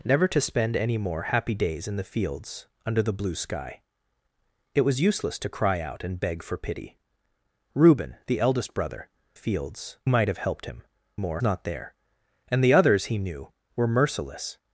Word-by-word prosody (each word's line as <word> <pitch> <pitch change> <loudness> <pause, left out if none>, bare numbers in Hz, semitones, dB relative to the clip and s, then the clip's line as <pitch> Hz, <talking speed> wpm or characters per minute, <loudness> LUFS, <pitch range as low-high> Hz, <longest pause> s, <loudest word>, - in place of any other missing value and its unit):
never 140 +8 +4
to 155 -5 +2
spend 115 -3 0
any 115 +1 +1
more 85 -6 -4
happy 120 -1 0
days 80 -5 -2
in 105 - -4
the 100 - -3
fields 95 - -6 0.2
under 115 0 +2
the 110 - -1
blue 95 -3 -4
sky? 65 -4 -6 0.9
It 140 - +5
was 135 0 +2
useless 200 +3 +1
to - - -4
cry 95 -5 0
out 80 - -9
and 90 0 -5
beg 85 -2 -3
for - - -5
pity. - - -8 0.8
Reuben, 155 0 +7
the 125 -3 0
eldest 125 0 +1
brother, - - -5 0.2
fields - - -6
might 120 -5 +4
have 95 - -1
helped - - -4
him, - - -12 0.3
more - - -4
not - - 0
there, - - -7 0.6
and 125 +1 +2
the 125 - +8
others 105 - +7
he 115 - -2
knew 90 -8 -7 0.3
were 120 0 +2
merciless. 115 - 0
110 Hz, 175 wpm, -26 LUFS, 95-125 Hz, 0.9 s, the